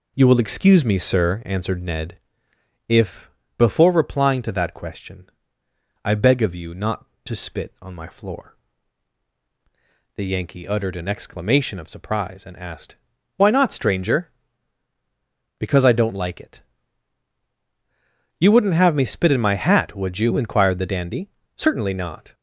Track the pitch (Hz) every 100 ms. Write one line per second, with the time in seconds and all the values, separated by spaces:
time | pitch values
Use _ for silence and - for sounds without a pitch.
0 | _ - 127 123 113 - 190 190 123 95
1 | - 92 87 104 113 95 87 90 87 80
2 | 78 - _ _ _ _ _ _ - 113
3 | 107 - - _ _ - 117 - 175 175
4 | 143 143 139 131 113 95 85 - 85 -
5 | - 92 92 _ _ _ _ _ _ _
6 | - 107 120 127 107 87 85 87 107 107
7 | _ _ - 117 - 101 85 _ 95 87
8 | 80 - 98 87 - _ _ _ _ _
9 | _ _ _ _ _ _ _ _ _ _
10 | _ - 98 92 87 90 85 104 95 85
11 | 85 104 - - 87 139 - 95 80 -
12 | - 107 95 95 95 90 90 80 - -
13 | _ _ _ _ 202 254 277 - 113 92
14 | 92 147 180 _ _ _ _ _ _ _
15 | _ _ _ _ _ _ 107 139 131 113
16 | 113 98 90 - - - _ _ _ _
17 | _ _ _ _ _ _ _ _ _ _
18 | _ _ _ _ 185 226 208 165 180 147
19 | 127 - 170 131 107 98 165 190 85 101
20 | 95 90 120 180 113 110 95 92 92 95
21 | 87 117 196 _ _ - 311 202 101 95
22 | 87 - - _